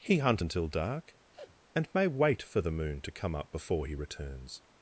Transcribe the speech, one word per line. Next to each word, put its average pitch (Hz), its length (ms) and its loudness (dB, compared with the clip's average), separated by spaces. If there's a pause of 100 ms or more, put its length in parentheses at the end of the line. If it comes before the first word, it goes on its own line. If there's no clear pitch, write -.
"He 196 140 4
hunt 127 240 4
until 82 300 0
dark, 90 480 -4 (580)
and 160 200 0
may 190 120 4
wait 143 360 2
for - 180 0
the 82 100 0
moon 78 300 -2
to - 100 -8
come 87 240 -4
up 71 160 -6
before 78 360 -2
he 73 80 -6
returns." 69 680 -10 (200)